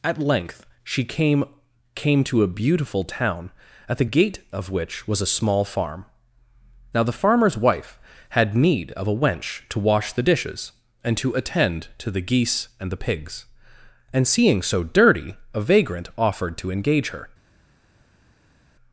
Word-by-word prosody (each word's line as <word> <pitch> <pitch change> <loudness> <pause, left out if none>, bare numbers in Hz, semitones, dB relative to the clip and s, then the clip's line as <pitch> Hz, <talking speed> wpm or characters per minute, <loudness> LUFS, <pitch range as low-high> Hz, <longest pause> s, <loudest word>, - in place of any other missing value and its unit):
At 165 +1 -1
length 140 - -1 0.2
she 130 - -2
came 145 +2 +2 0.5
came 145 0 +2
to 120 -3 +1
a 105 - +4
beautiful 110 - -1
town, 90 -3 -4 0.4
at - - -2
the - - +2
gate - - +2
of 95 - -7
which 95 -3 -5
was 105 -1 0
a 95 - +2
small 100 -2 +1
farm. 95 -2 -6 0.9
Now 115 - +3
the 120 0 -4
farmer's 215 - +4
wife 120 +1 0 0.3
had 110 -2 +2
need 155 +6 +3
of 95 - -7
a 105 - +1
wench - - -2
to - - -4
wash 105 0 +1
the 125 - -1
dishes 175 +2 0 0.3
and 115 -2 -1
to 130 +1 -1
attend 85 -9 -1
to 115 - -7
the 95 -1 -3
geese 120 +6 +1
and 95 -1 -7
the 95 - -8
pigs, 75 0 -6 0.7
and 130 -1 +3
seeing 210 - +5
so 90 0 0
dirty 80 - +5 0.2
a 110 - -1
vagrant 105 - +2
offered 100 -6 -1
to 95 - -5
engage 135 +10 +1
her. - - -12
110 Hz, 160 wpm, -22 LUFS, 95-135 Hz, 0.9 s, seeing